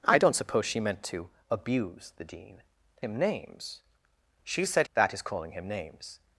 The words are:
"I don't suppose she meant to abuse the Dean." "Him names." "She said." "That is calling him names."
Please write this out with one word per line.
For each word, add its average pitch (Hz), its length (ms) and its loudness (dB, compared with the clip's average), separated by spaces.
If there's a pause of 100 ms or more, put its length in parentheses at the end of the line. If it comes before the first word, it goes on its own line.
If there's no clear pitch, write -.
"I - 140 6
don't 160 180 6
suppose - 300 0
she - 140 -2
meant 107 240 -2
to 87 260 -8 (200)
abuse 110 680 -4
the - 60 -12
Dean." 92 400 -16 (360)
"Him 110 180 -6
names." 139 640 -4 (640)
"She - 220 -2
said." 160 280 2
"That 101 200 4
is 98 80 -10
calling 82 300 -6
him 90 160 -8
names." 92 520 -8 (180)